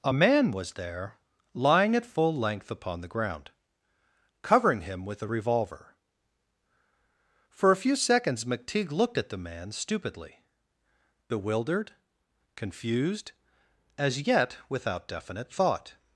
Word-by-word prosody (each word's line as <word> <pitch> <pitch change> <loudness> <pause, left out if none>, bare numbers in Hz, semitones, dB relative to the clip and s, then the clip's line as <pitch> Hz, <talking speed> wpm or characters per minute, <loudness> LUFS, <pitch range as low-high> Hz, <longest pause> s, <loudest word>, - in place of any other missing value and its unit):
A 135 - +2
man 260 - +6
was 95 0 -6
there, 90 +2 -9 0.3
lying 170 - +5
at 240 0 +1
full 160 -8 +1
length 105 -7 -3
upon 85 -2 -8
the 90 - -12
ground, 95 -8 -5 0.9
covering - - +5
him 95 -1 -9
with 105 +1 -9
a 110 - -5
revolver. 115 -1 -2 1.5
For 190 -1 +5
a - - +5
few 260 +9 +1
seconds 245 - +3
McTeague 125 - -3
looked 235 +9 +1
at - - -2
the 105 - -8
man 85 +3 -11
stupidly, 205 - -5 0.9
bewildered, 115 - -2 0.6
confused, 145 - -3 0.6
as 140 -1 -1
yet 255 - +3
without - - -4
definite - - -9
thought. - - 0
125 Hz, 125 wpm, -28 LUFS, -, 1.5 s, man